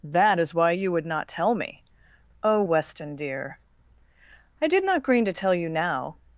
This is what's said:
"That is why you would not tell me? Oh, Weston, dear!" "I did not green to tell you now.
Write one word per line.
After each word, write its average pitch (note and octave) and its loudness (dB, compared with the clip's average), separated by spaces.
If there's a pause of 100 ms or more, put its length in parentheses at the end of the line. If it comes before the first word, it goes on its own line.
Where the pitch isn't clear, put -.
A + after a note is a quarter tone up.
"That F3 4
is D#3+ 0
why E3+ 4
you F#3 -2
would E3 -2
not D#3+ -4
tell F#3 0
me? - -6 (600)
Oh, G#3+ 2
Weston, D#3 -2
dear!" C#3 -8 (1040)
"I D#4 2
did F#4+ 2
not F#4 2
green B3 2
to G3 -2
tell F#3+ 0
you E3+ 0
now. D#3 -4 (220)